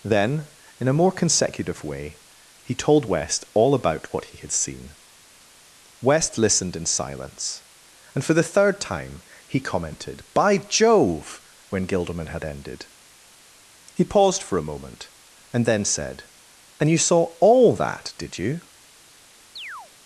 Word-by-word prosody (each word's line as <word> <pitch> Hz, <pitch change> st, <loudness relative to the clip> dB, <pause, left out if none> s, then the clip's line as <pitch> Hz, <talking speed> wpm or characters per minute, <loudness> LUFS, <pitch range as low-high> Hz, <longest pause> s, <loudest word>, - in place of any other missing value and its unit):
Then, 115 Hz, +9 st, 0 dB, 0.3 s
in 120 Hz, -, -4 dB
a 130 Hz, -, +3 dB
more 175 Hz, +6 st, +4 dB
consecutive 185 Hz, -3 st, 0 dB
way, 75 Hz, 0 st, -11 dB, 0.4 s
he 125 Hz, -, -6 dB
told 150 Hz, +2 st, +3 dB
West -, -, -2 dB
all -, -, +4 dB
about -, -, -3 dB
what -, -, -5 dB
he -, -, -21 dB
had -, -, -16 dB
seen. 65 Hz, +1 st, -2 dB, 1.1 s
West 145 Hz, +7 st, +2 dB
listened 100 Hz, -6 st, +2 dB
in 85 Hz, -, -10 dB
silence, 65 Hz, -3 st, -4 dB, 0.5 s
and 135 Hz, -, -3 dB
for 160 Hz, -, +2 dB
the 170 Hz, +1 st, +4 dB
third 200 Hz, +4 st, +2 dB
time 70 Hz, -, -8 dB, 0.2 s
he -, -, -2 dB
commented -, -, -8 dB
"By 200 Hz, 0 st, +4 dB
Jove!" 205 Hz, -, +2 dB, 0.3 s
when 95 Hz, -2 st, -4 dB
Gilderman 85 Hz, -4 st, -5 dB
had 85 Hz, 0 st, -9 dB
ended. 70 Hz, -3 st, -12 dB, 1.1 s
He 180 Hz, -, +2 dB
paused 195 Hz, +1 st, +3 dB
for 200 Hz, -, -4 dB
a 75 Hz, -, -4 dB
moment 70 Hz, -4 st, -14 dB, 0.4 s
and 120 Hz, -1 st, +1 dB
then 110 Hz, -3 st, +1 dB
said, 75 Hz, -10 st, -3 dB, 0.5 s
"And 155 Hz, -, +2 dB
you 165 Hz, -, +4 dB
saw 165 Hz, +1 st, +3 dB
all 240 Hz, +4 st, +7 dB
that, -, -, -5 dB
did -, -, -11 dB
you?" -, -, -4 dB
115 Hz, 140 wpm, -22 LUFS, -, 1.1 s, all